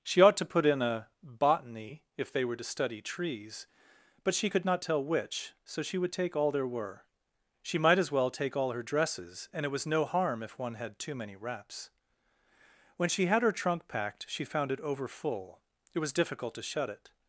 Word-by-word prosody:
She 180 - +5
ought 200 +1 +12
to 185 - +1
put 170 -1 +2
in 145 -3 +5
a 115 -2 0
"Botany," 140 -1 0
if 135 - -4
they - - +1
were 120 -1 -1
to 120 - -10
study 115 -2 -3
trees; 110 -9 -6 0.6
but 190 - +2
she 205 +3 +2
could 195 -2 +1
not 180 -1 +2
tell 160 -6 0
which, 160 +3 -2
so 155 - -5
she 185 +5 -3
would 180 0 0
take 180 -3 -2
all 150 0 +4
there 140 -2 0
were. 115 -6 -6 0.6
She 170 - -1
might 165 +3 +8
as 175 -6 +2
well 130 -3 +3
take 140 0 -3
all 130 -2 +1
her 120 0 -5
dresses, 115 - -2
and 155 -4 -2
it 140 - -4
was 140 +3 -2
no 155 -1 +2
harm 175 -9 0
if 110 - -11
one 120 -3 -5
had 110 -3 -9
too 150 - -6
many 105 -6 -9
wraps. 115 +1 -9 1.1
When 175 0 +1
she 185 +1 +3
had 220 +5 +5
her 225 -2 +6
trunk 175 -3 -1
packed, 105 0 -4
she 155 - -3
found 145 -1 -1
it 135 - -3
over 140 -3 -3
full; 95 -5 -6 0.3
it - - -3
was 155 -4 -1
difficult 125 -8 -1
to - - -9
shut - - -2
it. - - -12
145 Hz, 215 wpm, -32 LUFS, 120-170 Hz, 1.1 s, ought